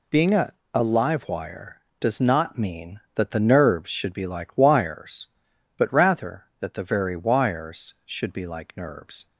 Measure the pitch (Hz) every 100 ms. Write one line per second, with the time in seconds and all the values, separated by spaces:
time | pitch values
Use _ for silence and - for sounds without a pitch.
0 | _ 151 170 202 - _ _ - 113 113
1 | 131 156 - 85 82 90 - - _ _
2 | 117 - 127 135 165 - 101 85 85 98
3 | _ - 104 110 107 139 139 85 - -
4 | 98 95 92 87 85 - 135 143 85 -
5 | - - - _ _ _ _ _ 113 135
6 | 185 180 90 90 _ _ 95 - 92 104
7 | 95 87 104 131 123 85 80 - - _
8 | - - 98 95 90 80 80 - 85 73
9 | - - -